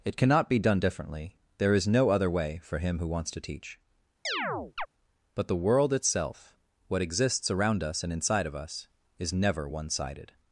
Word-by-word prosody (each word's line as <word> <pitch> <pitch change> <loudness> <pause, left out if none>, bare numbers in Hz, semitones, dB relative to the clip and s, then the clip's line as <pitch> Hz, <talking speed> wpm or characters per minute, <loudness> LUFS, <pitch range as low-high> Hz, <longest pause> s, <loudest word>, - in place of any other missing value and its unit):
It - - -5
cannot 145 +5 +5
be 125 - +4
done 105 -3 +3
differently, 90 -2 -4 0.2
there 100 0 +4
is 100 0 +2
no 125 +5 +5
other 100 -1 +3
way 85 -2 -2
for - - -5
him 90 0 -2
who 85 0 -4
wants 85 -1 -3
to - - -10
teach. - - -11 1.5
But - - -3
the 95 - 0
world 135 +11 +4
itself, 130 -1 -1 0.3
what 95 -1 -1
exists 115 +9 +1
around 100 0 +1
us 80 +3 -3
and 85 - -4
inside 80 -1 +1
of - - -7
us, - - -9 0.3
is 90 -1 -3
never 95 -6 0
one 75 +1 -8
sided. 75 -2 -5
90 Hz, 185 wpm, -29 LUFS, 80-105 Hz, 1.5 s, cannot